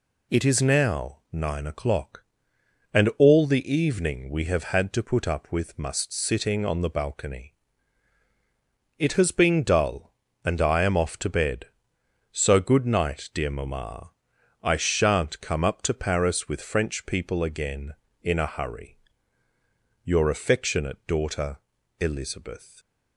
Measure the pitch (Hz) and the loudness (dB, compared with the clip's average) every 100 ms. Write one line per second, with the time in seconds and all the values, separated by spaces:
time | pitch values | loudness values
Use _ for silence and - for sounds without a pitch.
0 | _ _ _ 120 131 123 131 143 135 73 | _ _ _ 2 2 2 2 2 2 -2
1 | 64 - _ 80 78 73 73 - 123 95 | -6 -12 _ -4 -4 -4 -8 -4 0 0
2 | - - _ _ _ _ _ _ _ 107 | -2 -20 _ _ _ _ _ _ _ 2
3 | 107 - 143 156 147 135 - 147 165 107 | 2 6 8 8 6 0 0 0 0 0
4 | 82 64 65 78 80 90 - 95 98 - | -4 -4 -6 -4 -2 -2 0 0 0 -4
5 | - 123 - 73 - 85 82 - 71 - | 0 -2 0 -6 -4 -4 -4 -8 -8 -6
6 | - - - 110 - 104 104 85 87 78 | -8 -8 -2 -2 0 -2 -2 -2 -2 -4
7 | 71 - 73 64 67 _ _ _ _ _ | -6 -8 -12 -12 -16 _ _ _ _ _
8 | _ _ _ _ _ _ _ _ _ _ | _ _ _ _ _ _ _ _ _ _
9 | 160 - 180 - 175 165 120 85 69 62 | 0 2 2 4 4 4 4 2 2 -6
10 | - _ _ _ 85 85 78 82 95 92 | -16 _ _ _ -4 0 2 2 2 2
11 | 80 - 98 85 76 62 - _ _ _ | 0 -4 -2 0 0 -4 -14 _ _ _
12 | _ _ _ - - 98 90 135 120 110 | _ _ _ -2 4 4 6 2 4 0
13 | 76 69 - - 73 69 67 67 55 57 | 0 -4 -10 -4 -4 -4 -6 -8 -8 -12
14 | - _ _ _ _ _ 90 80 - - | -18 _ _ _ _ _ -2 0 0 2
15 | 107 98 85 - - 78 90 - - - | 4 4 0 -8 -4 0 0 0 -6 -4
16 | - 87 90 85 - 73 - 107 110 - | -2 2 2 -2 -6 -8 -2 -2 -2 -6
17 | - 95 87 90 82 78 71 69 71 - | -4 -4 -2 -2 -2 -4 -6 -6 -12 -14
18 | _ _ 85 85 78 - 64 57 - _ | _ _ -2 0 -2 -4 -8 -10 -16 _
19 | _ _ _ _ _ _ _ _ _ _ | _ _ _ _ _ _ _ _ _ _
20 | - 85 78 - - 127 - 87 71 - | 0 2 2 0 0 0 2 -4 -4 -10
21 | - 80 78 - 73 71 _ _ _ _ | -4 -2 -2 -4 -8 -8 _ _ _ _
22 | 82 71 65 - - 60 - - _ _ | -6 -4 -10 -12 -14 -16 -20 -20 _ _
23 | _ | _